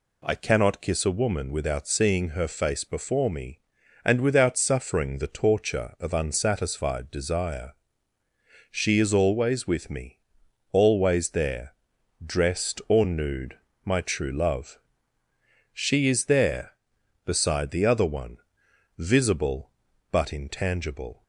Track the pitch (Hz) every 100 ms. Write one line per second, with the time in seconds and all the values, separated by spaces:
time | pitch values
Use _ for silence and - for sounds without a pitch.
0 | _ _ - 78 - 110 101 - - 90
1 | 101 92 127 80 67 73 76 73 - -
2 | 110 92 90 78 80 - 78 71 - 78
3 | - 131 127 76 64 65 _ _ _ _
4 | - 123 139 135 127 - - 131 - 87
5 | 69 67 73 - 107 107 - 65 60 -
6 | 82 82 78 - 107 101 87 - 73 64
7 | 64 73 69 82 87 67 64 _ _ _
8 | _ _ _ _ _ - _ - - 107
9 | 104 101 95 110 117 127 - 82 - 71
10 | 65 _ _ _ _ _ _ 95 107 104
11 | 92 87 85 87 71 62 65 _ _ _
12 | _ _ 78 90 85 90 - - - 110
13 | 98 82 73 67 62 - _ _ 98 92
14 | - - 71 71 85 65 - - _ _
15 | _ _ _ _ _ _ _ - - 143
16 | 135 127 - 143 98 64 - _ _ _
17 | _ _ - 87 - 76 71 90 107 117
18 | 87 71 62 60 _ _ _ _ _ -
19 | 85 131 120 78 73 67 - _ _ _
20 | _ 90 78 76 71 - 92 90 78 71
21 | 62 -